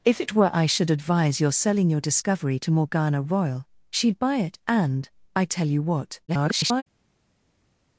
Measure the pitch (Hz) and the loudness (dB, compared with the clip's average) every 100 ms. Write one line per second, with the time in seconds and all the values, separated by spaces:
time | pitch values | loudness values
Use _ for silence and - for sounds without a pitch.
0 | 240 233 370 214 185 170 160 - 165 151 | 2 0 0 2 2 2 0 2 0 0
1 | 147 175 156 135 147 - 220 202 180 151 | 0 2 2 2 0 2 0 2 2 0
2 | 151 - - 196 143 131 - 160 151 165 | 0 -2 0 -2 -2 -2 0 0 0 0
3 | 151 143 139 196 160 127 - - _ - | 0 -2 -2 -2 -2 -4 -10 -20 _ -2
4 | 233 185 254 277 175 - - 233 156 131 | 0 0 -2 -2 -4 -6 -2 0 0 -2
5 | 135 _ - 185 185 - 156 147 156 160 | -6 _ -6 -2 -2 -2 0 0 0 -4
6 | 127 - - 160 147 - - 247 - _ | -6 -14 -4 -2 0 -2 -2 -2 -4 _
7 | _ _ _ _ _ _ _ _ _ | _ _ _ _ _ _ _ _ _